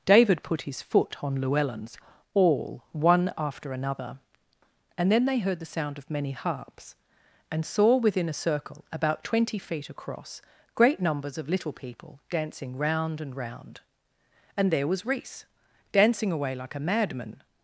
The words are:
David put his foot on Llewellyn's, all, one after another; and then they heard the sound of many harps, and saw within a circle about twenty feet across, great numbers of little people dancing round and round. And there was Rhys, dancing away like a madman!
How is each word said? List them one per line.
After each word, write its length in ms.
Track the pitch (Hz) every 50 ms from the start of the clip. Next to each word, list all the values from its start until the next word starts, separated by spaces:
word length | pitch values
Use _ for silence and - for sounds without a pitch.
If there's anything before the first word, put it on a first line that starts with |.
| _
David 360 | - 196 226 240 208 185 151
put 220 | - - 170 - -
his 180 | 143 135 -
foot 420 | - _ - 202 147 - - - -
on 160 | 139 135 135
Llewellyn's, 580 | 131 131 139 147 147 131 113 110 107 113 - - - - - _ _ _ _
all, 500 | 196 190 175 147 123 - - 117 123 _ _
one 420 | - 151 151 170 175 180 175 185 -
after 340 | - 156 147 - - - 143
another; 480 | 131 127 131 139 139 - 127 117 127 135 _ _ _ _ _ _ _ _ _ _ _ _ _ _ _
and 140 | - 175 190
then 140 | 208 233 247
they 120 | 269 269
heard 240 | 247 185 196 185 165
the 60 | 165
sound 320 | - - 165 151 147 143
of 120 | 143 - _
many 220 | 151 147 143 139
harps, 640 | 131 - - 180 147 131 - - _ - - - - _ _ _ _ _ _ _ _ _ _ _
and 140 | 165 160 160
saw 320 | - - - 208 226 254
within 320 | 262 226 220 180 185 170 165
a 100 | 151 -
circle 460 | - 170 151 147 _ - - - - _ -
about 320 | 139 - 156 156 - -
twenty 320 | - - 226 233 226 -
feet 320 | 196 - - 170 151 139 -
across, 500 | 147 - - - 131 - - - - - _ _ _ _ _ _ _
great 280 | - 233 269 294 -
numbers 360 | 185 165 151 147 135 143 131
of 120 | 165 139 139
little 240 | 175 190 - 156 131
people 480 | - - 123 117 - - - - 139 _ _
dancing 480 | - 160 156 156 - - 139 127 127
round 420 | 131 147 151 160 160 160 160 160 147
and 160 | 156 139 123
round. 460 | 135 123 117 120 123 127 - 156 - _ _ _ _ _ _ _ _ _ _ _ _ _ _ _
And 160 | - 196 190
there 160 | 170 139 139
was 160 | 151 185 180 202
Rhys, 400 | 226 269 240 - - - - - _ _ _ _ _ _ _ _ _
dancing 400 | - 196 202 226 226 - 220 196
away 240 | 170 147 143 131 131
like 200 | 127 127 - -
a 40 | 139
madman! 640 | 143 170 196 226 220 156 143 127 113 107 - - _ _ _ _